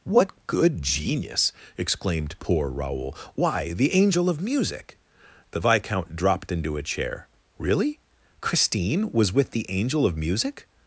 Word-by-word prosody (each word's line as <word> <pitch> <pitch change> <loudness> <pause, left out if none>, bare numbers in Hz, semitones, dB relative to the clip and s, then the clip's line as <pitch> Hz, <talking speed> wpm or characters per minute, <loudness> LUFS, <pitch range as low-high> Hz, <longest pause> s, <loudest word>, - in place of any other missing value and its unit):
"What 200 -2 +2
good 170 - +2
genius?" 70 +2 +1 0.2
exclaimed 80 -3 -2
poor 75 -6 0
Raoul. 65 0 -5 0.2
"Why, 85 - 0
the 130 - +2
Angel 185 -2 +5
of 170 -3 -2
Music!" 250 +3 -2 0.5
The - - -3
viscount 85 -3 +1
dropped 95 +2 0
into 80 -3 -3
a 75 - -5
chair. 75 - -4 0.3
Really? 300 +1 0 0.4
Christine 215 +2 +2
was 105 -4 +3
with 140 -2 +2
the 115 -2 -3
Angel 120 +11 +1
of 85 - +1
Music? 90 - -2
95 Hz, 140 wpm, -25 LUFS, -, 0.5 s, Angel